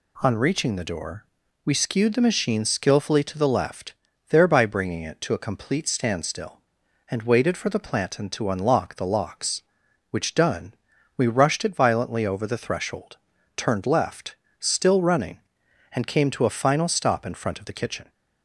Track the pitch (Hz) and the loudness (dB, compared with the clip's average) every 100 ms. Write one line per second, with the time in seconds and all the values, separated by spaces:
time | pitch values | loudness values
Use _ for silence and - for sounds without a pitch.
0 | _ - 135 110 143 196 135 95 85 82 | _ 0 0 2 0 0 -2 -4 -6 -8
1 | 78 104 _ _ _ _ - 139 - 190 | -8 -12 _ _ _ _ -4 -2 0 0
2 | 220 214 240 202 - 110 107 - 139 143 | 0 2 2 2 0 0 -2 0 4 4
3 | - 151 143 151 147 113 76 - - _ | 4 0 0 -2 0 2 -2 -8 -18 _
4 | _ _ _ 156 180 143 110 104 92 82 | _ _ _ 4 6 6 4 0 -4 -6
5 | 80 - - 110 - 95 - 139 - - | -8 -10 -4 -4 -4 -8 -4 -4 -4 -4
6 | 123 92 - - 82 - _ _ _ _ | -2 -2 -6 -8 -12 -16 _ _ _ _
7 | _ 120 110 120 151 180 208 202 - 120 | _ -6 4 4 4 0 -4 -4 -2 -2
8 | 92 - 101 - 104 92 101 123 90 - | -2 -6 -8 -4 -4 0 2 2 0 -6
9 | 95 107 85 - - - _ _ _ _ | -2 0 -2 -6 -6 -6 _ _ _ _
10 | _ 113 - - 165 85 76 _ _ _ | _ -6 -2 0 0 0 -12 _ _ _
11 | _ - 120 117 147 - 220 180 123 113 | _ -2 0 4 4 4 -4 2 2 2
12 | 131 117 104 98 107 117 - 82 - - | -2 -2 -2 -2 -4 -6 -4 -6 -6 -10
13 | - - _ _ _ - - 104 120 160 | -14 -20 _ _ _ -4 -2 0 0 0
14 | 95 - - - _ _ - - 185 196 | 0 -8 -18 -20 _ _ -4 2 4 4
15 | 175 170 90 98 _ _ _ _ _ - | 2 0 -2 -10 _ _ _ _ _ -6
16 | 117 156 143 - 117 - 135 143 170 - | 0 2 2 2 0 2 2 2 0 0
17 | 120 87 95 82 98 82 - - 120 - | 0 0 -6 -6 -6 -6 -10 -8 -6 -8
18 | - _ _ _ | -14 _ _ _